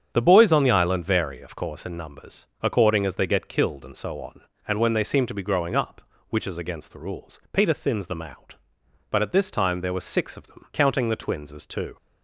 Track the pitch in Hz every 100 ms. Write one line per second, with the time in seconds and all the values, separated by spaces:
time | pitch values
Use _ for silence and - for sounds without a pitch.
0 | _ 127 123 196 214 156 135 98 87 92
1 | 85 92 76 67 67 - 85 76 90 85
2 | 78 71 - - - _ 110 - 110 104
3 | 98 92 92 98 - - 127 71 - -
4 | 87 76 65 - _ _ - 104 117 113
5 | 104 139 123 101 95 95 85 123 - -
6 | _ _ _ 117 104 87 85 82 - -
7 | 90 85 - - _ - 196 147 143 110
8 | 92 85 80 - - - _ _ _ _
9 | _ 104 104 185 196 - 92 90 90 90
10 | - - - - - - - - 143 131
11 | 117 110 - 80 73 73 - - 87 -
12 | _ _